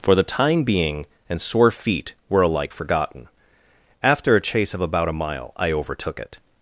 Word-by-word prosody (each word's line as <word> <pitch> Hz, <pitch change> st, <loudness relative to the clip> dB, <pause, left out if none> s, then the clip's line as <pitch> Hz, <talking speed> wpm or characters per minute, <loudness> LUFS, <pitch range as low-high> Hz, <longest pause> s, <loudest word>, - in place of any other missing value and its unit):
For 95 Hz, -, +5 dB
the 95 Hz, -, +4 dB
time 155 Hz, -, +2 dB
being 80 Hz, -, 0 dB, 0.2 s
and 85 Hz, -, -4 dB
sore 115 Hz, +5 st, +5 dB
feet 115 Hz, -, -4 dB
were 95 Hz, 0 st, +3 dB
alike 80 Hz, -5 st, 0 dB
forgotten. -, -, -4 dB, 0.7 s
After -, -, +5 dB
a -, -, 0 dB
chase 105 Hz, -3 st, 0 dB
of -, -, -7 dB
about 85 Hz, -1 st, 0 dB
a 80 Hz, -1 st, -5 dB
mile 75 Hz, -6 st, -6 dB
I 85 Hz, -3 st, 0 dB
overtook 75 Hz, -2 st, -5 dB
it. -, -, -14 dB
85 Hz, 180 wpm, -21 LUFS, 75-100 Hz, 0.7 s, For